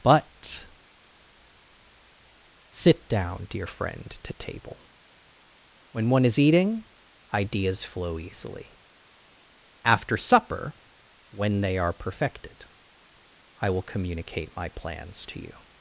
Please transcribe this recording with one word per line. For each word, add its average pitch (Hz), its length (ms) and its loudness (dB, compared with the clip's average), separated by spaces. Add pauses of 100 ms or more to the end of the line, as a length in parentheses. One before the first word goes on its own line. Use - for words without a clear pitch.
"But," - 640 2 (2000)
"Sit - 400 4
down, 95 420 -2
dear 90 180 -6
friend, - 440 -8 (140)
to - 120 -12
table. - 440 -12 (1120)
When 113 180 0
one 127 160 6
is 120 140 4
eating, 185 460 4 (480)
ideas 95 520 0
flow 85 340 -6
easily. - 560 -10 (1080)
After 113 320 2
supper, - 580 2 (560)
when 101 300 0
they 92 180 0
are 87 140 2
perfected, - 720 -8 (960)
I 104 100 0
will 92 120 0
communicate 85 720 -6
my 87 140 -8
plans - 580 -10
to - 140 -12
you." - 180 -16 (240)